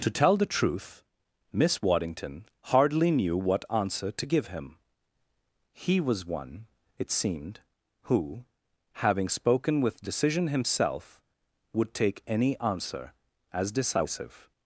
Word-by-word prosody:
To -, -, +2 dB
tell 190 Hz, -, +5 dB
the 205 Hz, 0 st, +2 dB
truth, -, -, -2 dB, 0.5 s
Miss -, -, +3 dB
Waddington 80 Hz, +2 st, -2 dB, 0.3 s
hardly 150 Hz, +6 st, +5 dB
knew 90 Hz, -, +2 dB
what 95 Hz, +1 st, 0 dB
answer 100 Hz, -4 st, -1 dB
to -, -, -5 dB
give -, -, +1 dB
him. 70 Hz, -2 st, -11 dB, 0.9 s
He 185 Hz, +1 st, +1 dB
was 115 Hz, -, -1 dB
one, 85 Hz, -, -8 dB, 0.3 s
it -, -, -5 dB
seemed, -, -, -1 dB, 0.5 s
who, 115 Hz, +12 st, 0 dB, 0.5 s
having 100 Hz, -3 st, +1 dB
spoken 130 Hz, -, +2 dB
with 115 Hz, -5 st, 0 dB
decision 150 Hz, -, 0 dB
himself, 135 Hz, -5 st, -1 dB, 0.5 s
would 115 Hz, 0 st, -1 dB
take 100 Hz, -1 st, -1 dB
any 120 Hz, +5 st, +1 dB
answer 95 Hz, -, -4 dB, 0.4 s
as 95 Hz, +3 st, -2 dB
decisive. 130 Hz, +2 st, -2 dB
110 Hz, 125 wpm, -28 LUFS, 95-135 Hz, 0.9 s, tell